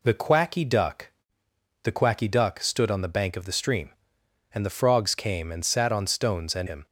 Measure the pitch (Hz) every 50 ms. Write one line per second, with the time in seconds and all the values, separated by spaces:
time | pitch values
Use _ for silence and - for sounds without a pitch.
0 | _ 123 107 - - - 156 156 170 - - 180 160 123 117 107 90 76 - -
1 | - - _ _ _ _ _ _ _ _ _ _ _ _ _ _ _ 117 104 -
2 | 131 120 107 - 117 104 98 120 117 95 - - - - - - 117 107 101 95
3 | 92 87 87 101 101 92 - 92 87 95 - - - 147 127 95 73 - _ _
4 | _ _ _ _ _ _ _ _ _ _ - 110 101 98 - - 131 123 123 120
5 | 104 - - - - 110 95 85 80 82 82 85 90 - - 120 117 120 110 104
6 | 98 - - - - 117 98 87 82 85 - 92 90 85 82 73 73 _